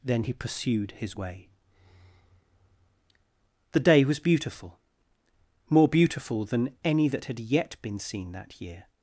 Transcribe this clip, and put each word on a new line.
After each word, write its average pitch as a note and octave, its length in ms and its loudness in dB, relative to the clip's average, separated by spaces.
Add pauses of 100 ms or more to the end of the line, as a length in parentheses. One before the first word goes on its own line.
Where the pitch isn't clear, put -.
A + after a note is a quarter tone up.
Then A#2+ 220 -2
he A#2+ 100 -4
pursued A2 600 -4
his - 240 -10
way. F#2 340 -12 (2250)
The D#3 80 4
day D3 240 6
was C#3+ 140 0
beautiful; C3 600 -2 (920)
more D#3 180 6
beautiful D3 560 2
than B2 400 -2
any D#3 240 2
that C3 180 -4
had A#2+ 120 -8
yet A#2 420 -2
been G2+ 200 -6
seen F#2 320 -10
that - 280 -16
year. F2 260 -14 (160)